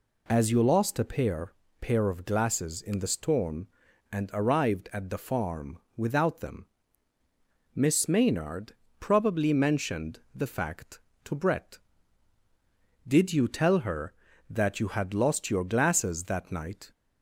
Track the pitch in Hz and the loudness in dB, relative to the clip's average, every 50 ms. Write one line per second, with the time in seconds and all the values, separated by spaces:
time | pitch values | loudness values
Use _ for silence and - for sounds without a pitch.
0 | _ _ _ _ _ - 117 117 113 107 117 120 113 123 160 190 208 - - - | _ _ _ _ _ 2 2 4 4 4 4 4 6 6 6 4 2 0 -2 -2
1 | 113 - - - 131 107 87 78 85 - _ _ _ _ _ _ - - 120 113 | -4 -2 -2 0 0 0 0 -2 -6 -10 _ _ _ _ _ _ -2 0 2 2
2 | 104 101 90 87 90 - 104 107 113 113 - - 87 80 82 - - - 101 98 | 2 2 -2 -4 -4 -2 0 2 2 0 0 -2 -4 -6 -8 -10 -6 -4 -4 -2
3 | 92 - - - - - 156 131 92 82 78 80 95 _ _ _ _ _ _ _ | -2 -4 -4 -4 0 0 2 2 2 0 -4 -6 -8 _ _ _ _ _ _ _
4 | _ _ - 101 101 98 - 104 104 117 139 160 147 120 101 87 - - - 101 | _ _ -4 -4 -4 -4 -2 -2 0 2 2 2 2 2 0 -2 -4 -10 -8 -8
5 | 98 92 104 - - - 131 123 107 87 85 78 73 71 78 - _ _ _ - | -6 -6 -8 -8 -4 -4 -2 -2 -2 -2 -4 -6 -8 -12 -14 -16 _ _ _ -4
6 | 113 117 123 147 160 165 156 - - 71 - - - _ _ _ _ _ _ _ | -4 0 2 2 0 0 -2 -4 -10 -10 -10 -14 -18 _ _ _ _ _ _ _
7 | _ _ _ _ _ _ _ _ _ _ _ _ _ _ _ - 131 156 151 - | _ _ _ _ _ _ _ _ _ _ _ _ _ _ _ 0 0 2 2 0
8 | - - 165 214 254 226 123 85 78 73 82 92 107 - - _ _ _ _ _ | 0 2 2 2 4 2 2 -2 -4 -6 -8 -10 -10 -12 -20 _ _ _ _ _
9 | - - 202 214 214 220 180 160 151 151 151 135 135 147 151 143 - - 98 80 | 0 2 2 4 4 2 0 2 2 2 4 4 4 2 2 0 -2 -4 -6 -6
10 | 80 80 - - _ _ - 131 143 - - - 90 78 87 - - _ - - | -6 -8 -10 -12 _ _ -8 -8 -6 -6 -4 -6 -4 -4 -6 -10 -16 _ -20 -20
11 | _ _ _ _ _ - 156 143 165 190 151 - - _ - - _ _ _ _ | _ _ _ _ _ -8 -6 -2 0 0 0 -2 -6 _ -20 -20 _ _ _ _
12 | _ _ _ _ _ _ _ _ _ _ _ _ _ _ _ _ _ _ _ _ | _ _ _ _ _ _ _ _ _ _ _ _ _ _ _ _ _ _ _ _
13 | _ 127 127 160 190 185 165 147 120 117 - - 156 170 196 180 117 101 82 76 | _ 4 4 4 4 4 2 2 2 2 0 0 2 2 2 2 0 -2 -4 -4
14 | 76 - _ _ _ _ - - _ - 101 110 104 101 - - 113 98 - 107 | -6 -10 _ _ _ _ -20 -20 _ -8 -2 0 0 0 0 -2 -4 -2 -2 -4
15 | 98 92 98 101 120 147 151 - - - 107 92 92 92 113 120 139 170 170 - | -4 -2 0 2 2 2 2 -2 -2 -2 -2 -2 0 0 0 2 2 2 2 2
16 | - 95 85 80 87 - 98 90 - - - 85 78 82 - _ - - _ _ | 0 -2 -4 -6 -4 -4 -4 -6 -4 -6 -8 -8 -6 -8 -12 _ -16 -20 _ _
17 | _ _ _ _ | _ _ _ _